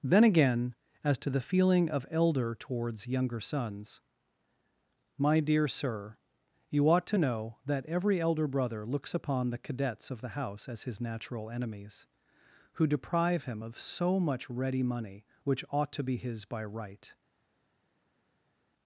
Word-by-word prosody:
"Then 190 Hz, -, +8 dB
again, 130 Hz, -, +6 dB, 0.3 s
as 145 Hz, -3 st, +3 dB
to -, -, -2 dB
the 135 Hz, 0 st, +1 dB
feeling 185 Hz, +2 st, +4 dB
of 140 Hz, -4 st, -2 dB
elder 155 Hz, -8 st, +2 dB
towards 120 Hz, -2 st, -5 dB
younger 125 Hz, -2 st, -1 dB
sons. 110 Hz, -4 st, -5 dB, 1.2 s
My 150 Hz, +3 st, +5 dB
dear 155 Hz, 0 st, +3 dB
sir, 110 Hz, -6 st, -3 dB, 0.5 s
you 145 Hz, +1 st, +4 dB
ought 175 Hz, +2 st, +6 dB
to 210 Hz, -, +2 dB
know 115 Hz, -, 0 dB
that 140 Hz, -1 st, -1 dB
every 180 Hz, +3 st, +1 dB
elder 165 Hz, -2 st, +2 dB
brother 125 Hz, -6 st, -2 dB
looks 135 Hz, +4 st, -3 dB
upon 135 Hz, -7 st, 0 dB
the 120 Hz, -, -3 dB
cadets 130 Hz, -3 st, -4 dB
of 125 Hz, -4 st, -7 dB
the 125 Hz, -, -8 dB
house 115 Hz, -6 st, -6 dB
as 115 Hz, -3 st, -6 dB
his 120 Hz, -5 st, -7 dB
natural 115 Hz, -1 st, -6 dB
enemies, 110 Hz, -4 st, -7 dB, 0.7 s
who 160 Hz, -, +4 dB
deprive 170 Hz, +4 st, +1 dB
him 115 Hz, -4 st, -6 dB
of 115 Hz, +1 st, -10 dB
so 180 Hz, +2 st, +1 dB
much 145 Hz, -6 st, -1 dB
ready 130 Hz, +1 st, -1 dB
money 110 Hz, -5 st, -4 dB, 0.2 s
which 135 Hz, -2 st, +1 dB
ought 145 Hz, 0 st, 0 dB
to 145 Hz, -, -2 dB
be 130 Hz, -1 st, -1 dB
his 115 Hz, -4 st, -6 dB
by 110 Hz, 0 st, -6 dB
right. 105 Hz, -1 st, -10 dB
130 Hz, 155 wpm, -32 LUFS, 115-150 Hz, 1.2 s, Then